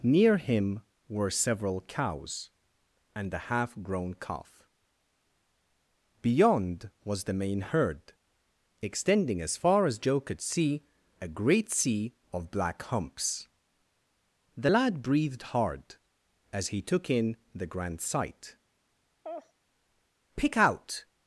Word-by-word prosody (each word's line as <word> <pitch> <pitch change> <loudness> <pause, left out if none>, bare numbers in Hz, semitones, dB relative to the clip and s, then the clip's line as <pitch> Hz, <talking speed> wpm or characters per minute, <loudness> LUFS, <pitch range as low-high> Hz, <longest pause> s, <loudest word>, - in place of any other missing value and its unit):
Near 200 - +7
him 110 - 0 0.3
were 105 -2 -1
several 100 -3 +1
cows - - -5 0.7
and 100 -3 -6
a 85 -1 -6
half 120 0 0
grown 90 0 -5
calf. - - -10 1.6
Beyond 110 - +4 0.2
was 100 -2 -3
the 105 - -2
main 100 +1 -2
herd, 110 - -1 0.7
extending 185 - +2
as 80 - -1
far 190 +3 +5
as 125 -11 0
Joe 135 +3 +2
could 135 - -8
see 150 -3 0 0.4
a 90 - -7
great 140 - +2
sea 115 -2 +1 0.2
of 85 -2 -7
black - - -2
humps! - - -2 1.1
The - - +2
lad 230 - +4
breathed 135 0 +1
hard - - -2 0.6
as 100 -2 -1
he 100 -2 -4
took 180 -4 -1
in 115 -3 +2 0.2
the 90 - -6
grand 85 -1 -7
sight. - - -4 1.8
"Pick 290 -3 0
out 425 - +3
115 Hz, 115 wpm, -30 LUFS, 95-155 Hz, 1.8 s, Near